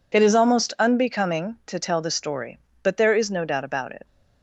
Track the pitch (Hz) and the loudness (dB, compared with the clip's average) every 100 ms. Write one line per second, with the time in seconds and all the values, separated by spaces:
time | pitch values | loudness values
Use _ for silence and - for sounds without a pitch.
0 | _ 214 214 226 240 240 - - 226 240 | _ 4 4 6 4 2 0 0 2 2
1 | 254 - 185 165 185 233 - 180 - 170 | 0 0 -2 -2 -6 -12 -10 -8 -4 -4
2 | 165 - 156 139 120 - _ _ 196 190 | -2 -6 -6 -8 -10 -16 _ _ -4 2
3 | 220 214 208 185 160 139 139 135 123 - | 2 2 0 -4 -2 -4 -4 -6 -8 -14
4 | - _ _ _ | -20 _ _ _